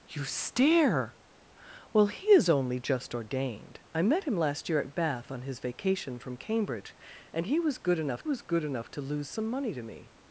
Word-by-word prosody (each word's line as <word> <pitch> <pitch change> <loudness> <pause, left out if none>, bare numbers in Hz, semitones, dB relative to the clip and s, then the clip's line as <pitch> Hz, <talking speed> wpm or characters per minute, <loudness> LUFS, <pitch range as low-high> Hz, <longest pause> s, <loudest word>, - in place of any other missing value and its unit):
"You 145 -2 -6
stare! 295 - +3 0.7
Well, 210 -2 +7
he 295 - -9
is 390 - +9
only 130 -5 +2
just 130 -1 -2
ordained. 120 0 -5
I 165 - +1
met 290 - +3
him 260 - -1
last 145 -3 -1
year 155 -3 +2
at 140 0 -6
Bath 145 -8 -1
on 130 -2 -7
his 135 -2 -7
vacation 135 +1 -2
from 125 0 -9
Cambridge, 200 - -3 0.4
and 165 +1 -2
he 285 - +2
was 310 -6 0
good 180 -2 +1
enough 140 -6 -3
was 290 -5 -2
good 170 -2 -1
enough 130 -6 -5
to 145 - -6
lose 145 0 -4
some 220 0 -3
money 255 0 -2
to 125 -5 -8
me." 115 - -14
155 Hz, 200 wpm, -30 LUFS, -, 0.7 s, is